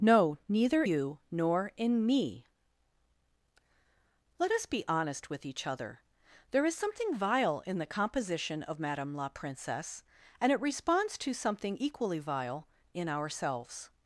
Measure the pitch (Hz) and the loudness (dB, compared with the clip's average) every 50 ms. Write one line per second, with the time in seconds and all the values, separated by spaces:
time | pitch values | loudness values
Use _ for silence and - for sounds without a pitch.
0 | 214 220 233 220 180 156 151 - _ - 202 220 233 254 - 311 320 202 165 147 | 8 8 8 8 8 6 2 -4 _ 0 2 4 4 4 4 4 4 4 2 2
1 | 135 139 151 - _ _ 170 170 165 165 170 180 196 208 _ - 226 233 240 233 | 2 0 -4 -8 _ _ -2 2 2 4 4 2 0 -2 _ -2 0 2 4 4
2 | 220 226 269 277 196 123 92 117 - _ _ _ _ _ _ _ _ _ _ _ | 4 4 4 4 2 0 -4 -10 -16 _ _ _ _ _ _ _ _ _ _ _
3 | _ _ _ _ _ _ _ _ _ _ _ _ _ _ _ _ _ _ _ _ | _ _ _ _ _ _ _ _ _ _ _ _ _ _ _ _ _ _ _ _
4 | _ _ _ _ _ _ _ _ 339 370 440 466 - - 285 220 - - 165 160 | _ _ _ _ _ _ _ _ 2 2 2 0 0 -2 -4 -2 0 0 0 0
5 | 160 151 135 - - - 147 139 - 139 127 - - 151 131 123 123 107 117 - | 0 0 -2 -6 -8 -8 -8 -8 -8 -8 -8 -6 -4 -4 -4 -4 -6 -8 -10 -14
6 | _ _ _ _ _ - - - _ _ - 269 294 330 320 - 415 415 427 - | _ _ _ _ _ -20 -20 -20 _ _ 0 2 2 2 0 -2 -4 -6 -4 -4
7 | 466 427 311 202 196 196 233 262 254 175 147 135 - - 185 175 156 - - 214 | -4 -2 -2 -2 0 0 2 2 2 2 0 -2 -4 -4 -4 -4 -4 -4 -2 -2
8 | 202 220 - 277 226 180 170 156 - - 160 156 - - 160 151 156 147 143 143 | -2 0 0 -4 -2 -2 -4 -4 -4 -6 -6 -6 -6 -6 -6 -4 -4 -4 -2 -4
9 | 139 143 143 143 139 139 _ - - 143 135 - - - 120 131 165 - - - | -4 -6 -6 -6 -6 -8 _ -8 -10 -8 -8 -8 -6 -6 -6 -6 -6 -10 -14 -16
10 | _ _ _ _ - - _ _ 233 262 285 - - 294 269 - - - 330 370 | _ _ _ _ -20 -20 _ _ 2 2 2 2 2 -2 -4 -2 0 2 2 2
11 | 415 415 - - - 285 240 - - 233 208 - - 202 202 - - 285 - - | 2 0 -4 -6 -6 -6 -6 -2 -2 -2 -2 -2 -4 -6 -4 -2 -4 -4 -2 -2
12 | 247 196 175 156 143 151 143 135 127 120 131 151 156 _ _ _ _ _ _ 175 | -2 -2 -2 -4 -2 -2 -2 -2 -2 -4 -6 -8 -10 _ _ _ _ _ _ -6
13 | 175 165 147 147 147 151 - - 175 147 131 120 120 - - - - - _ _ | -4 -2 -2 -2 -4 -4 -6 -4 -2 -2 -2 -4 -6 -10 -14 -16 -16 -18 _ _
14 | _ | _